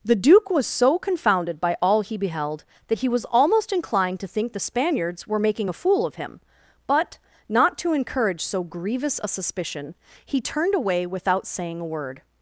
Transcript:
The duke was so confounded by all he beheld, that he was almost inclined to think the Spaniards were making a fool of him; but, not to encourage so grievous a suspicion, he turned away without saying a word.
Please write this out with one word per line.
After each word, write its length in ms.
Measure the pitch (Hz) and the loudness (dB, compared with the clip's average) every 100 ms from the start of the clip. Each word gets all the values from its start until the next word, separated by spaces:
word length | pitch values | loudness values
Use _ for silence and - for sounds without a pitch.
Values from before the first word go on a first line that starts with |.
The 120 | 208 | 2
duke 340 | 226 220 403 - | 2 8 8 6
was 160 | 349 | -2
so 320 | - - 254 339 | 0 2 2 2
confounded 640 | - 370 226 185 170 170 | -2 0 2 2 0 -2
by 160 | 175 - | -2 2
all 200 | 185 214 | 2 2
he 160 | 202 214 | 0 -4
beheld, 460 | 190 160 147 151 _ _ _ | -4 -2 -4 -6 _ _ _
that 120 | 226 | -2
he 80 | 254 | 0
was 180 | 240 | 0
almost 460 | - 233 302 440 - | 2 2 4 2 2
inclined 480 | 370 - 202 185 185 | -4 0 0 0 -2
to 60 | 185 | -4
think 240 | 220 240 | -4 -4
the 80 | 196 | -4
Spaniards 680 | - 240 311 262 170 180 - | -4 -2 0 0 -2 -6 -4
were 100 | 214 | 0
making 320 | 214 214 196 | 0 0 -4
a 60 | |
fool 320 | - 359 381 170 | -2 2 2 0
of 100 | - | -4
him; 240 | 143 - _ _ _ _ - | -10 -10 _ _ _ _ -2
but, 300 | 285 330 - _ _ - | 0 0 -10 _ _ -2
not 280 | 220 311 - | 2 2 0
to 120 | 339 | -2
encourage 540 | 302 247 262 214 170 - | -2 -2 0 0 -2 -4
so 180 | 190 | -4
grievous 560 | 175 175 185 247 285 - | -4 -6 -4 -4 -4 -4
a 40 | 202 | -6
suspicion, 680 | - - - 165 151 143 - _ - | -6 -6 -6 -6 -8 -10 -14 _ -20
he 160 | - 269 | -4 -4
turned 360 | - 302 359 392 | -2 -2 0 0
away 300 | 202 180 175 | 0 0 -2
without 420 | 185 196 190 - | -4 0 0 -2
saying 320 | - 175 170 | -8 -6 -6
a 60 | 165 | -6
word. 360 | 156 135 131 _ _ | -6 -8 -10 _ _